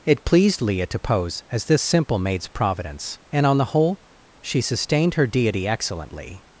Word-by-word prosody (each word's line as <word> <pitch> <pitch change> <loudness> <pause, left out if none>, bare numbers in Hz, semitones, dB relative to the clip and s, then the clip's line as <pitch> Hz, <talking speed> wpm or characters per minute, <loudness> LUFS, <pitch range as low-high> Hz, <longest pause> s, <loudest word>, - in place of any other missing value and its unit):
It 150 -2 +2
pleased 185 +1 +4
Leah 95 -6 -1
to - - -5
pose 90 -2 -2
as 115 -3 -3
this 155 -3 +4
simple 160 -9 +2
maid's 95 -3 -3
providence, 75 -2 -5
and 145 -1 +2
on 140 0 +4
the 135 - -1
whole 160 +5 +2 0.4
she - - -1
sustained 165 +3 +1
her 145 -4 +2
deity 110 -5 0
excellently. 110 +1 -6
130 Hz, 175 wpm, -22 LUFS, 95-155 Hz, 0.4 s, pleased